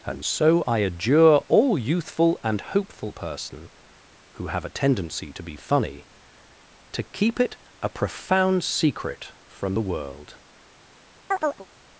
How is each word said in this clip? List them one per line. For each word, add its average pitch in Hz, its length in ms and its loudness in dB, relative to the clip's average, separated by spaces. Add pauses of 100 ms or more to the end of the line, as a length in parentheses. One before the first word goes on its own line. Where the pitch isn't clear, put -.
And 69 200 -6
so 165 420 2
I 117 140 2
adjure 135 580 6 (100)
all 220 300 4
youthful 165 680 0
and 107 180 0
hopeful - 500 -4
person, 78 580 -10 (640)
who 90 140 -8
have 85 160 -4
a - 60 -8
tendency 87 640 -2
to - 100 -12
be 78 140 -10
funny, 78 500 -2 (880)
to - 100 -6
keep - 380 -2
it - 160 0 (260)
a 107 60 -2
profound 185 760 0
secret - 680 -2 (140)
from 95 280 -4
the 110 80 2
world. 76 560 -6 (1600)